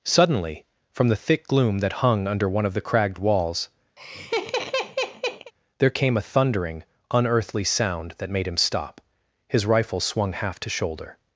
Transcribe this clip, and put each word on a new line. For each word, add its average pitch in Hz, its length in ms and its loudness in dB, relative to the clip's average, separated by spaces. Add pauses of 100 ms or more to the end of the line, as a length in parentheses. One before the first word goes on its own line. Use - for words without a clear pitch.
Suddenly, 110 600 2 (260)
from 123 180 4
the 107 80 4
thick - 300 0
gloom 120 320 2
that 98 220 -2
hung 107 240 2
under 101 220 0
one 104 180 0
of 95 80 0
the 104 80 -2
cragged 101 360 0
walls, 92 520 0 (2000)
there 131 120 4
came 127 280 0
a 98 100 -4
thundering, 92 580 0 (280)
unearthly 117 520 0
sound 85 540 -2
that 95 120 -8
made 95 180 -2
him 87 100 -4
stop, - 420 -4 (480)
his 98 180 2
rifle 110 340 2
swung 101 320 -2
half 92 280 -6
to - 100 -8
shoulder. 80 480 -6 (180)